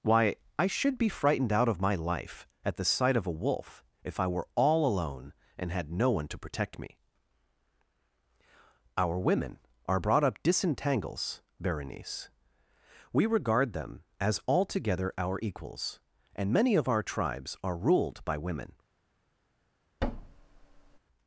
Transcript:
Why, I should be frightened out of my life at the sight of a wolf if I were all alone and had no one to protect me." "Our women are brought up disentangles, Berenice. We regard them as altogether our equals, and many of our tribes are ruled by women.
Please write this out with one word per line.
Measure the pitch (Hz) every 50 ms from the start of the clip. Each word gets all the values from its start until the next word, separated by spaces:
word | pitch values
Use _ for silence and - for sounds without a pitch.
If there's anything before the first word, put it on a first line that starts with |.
| -
Why, | 110 113 113 113 104 - _ _ - _
I | - 170
should | 190 - - - 277 269
be | 233 233 214
frightened | - - - 143 151 - 131 104 107
out | 107 123 117
of | 104 82
my | 95 98 104
life | 82 80 85 87 67 - - - - - _ _ _ -
at | 104 -
the | - 92
sight | - - - 127 131 131
of | 117 87
a | 92 80
wolf | 78 95 139 117 - - - - - _ _ _ _ _
if | 76 - -
I | 95
were | 90 90 90 - _ _
all | - 127 147 160 165 156
alone | 131 104 92 85 73 69 64 64 67 - _ _ _ _ -
and | 92 85
had | 87 92 82 71
no | 85 92 120 131
one | 110 85 76 73
to | - -
protect | - - - - 107 - - -
me." | - - - _ _ _ _ _ _ _ _ _ _ _ _ _ _ _ _ _ _ _ _ _ _ _ _ _ _ _ _ _ _ _ - - - _ _ _ _ _ _
"Our | - 92 85 87 92
women | 92 135 202 147 76 62 50 - _ _ _ _ _
are | - 92
brought | 92 87 104 113 147 151
up | 131 107 - _
disentangles, | 156 180 - - 180 135 - - 143 139 110 - - - - - - - - _ _ _ _
Berenice. | - 95 82 76 71 67 52 50 - - - - - - _ _ _ _ _ _ _ _ _ _ _ _ - - - _
We | - 131 196
regard | 226 220 104 - 117 110 123 135 123 87
them | 82 67 55 58 - - _ _ _
as | 98 104 104 - _
altogether | - 139 175 196 - - 190 120 107 92 85 92 92 -
our | - 90 90 95 -
equals, | 113 107 - - 82 60 50 - - - - - _ _ _ _ _ _ _
and | - 98 98
many | 117 180 240 262 220
of | 165 127 135
our | 120 110
tribes | 104 - - 113 90 73 58 65 65 - - - -
are | 95 90
ruled | 85 92 139 180 156 98 71 - - -
by | - 78
women. | 73 76 90 85 71 50 - - _ _ _ _ _ _ _ _ _ _ _ _ _ _ _ _ _ _ _ _ _ _ _ _ _ - - - - - - - - - _ - - - _ - - _ - _ - _ _ _ _ _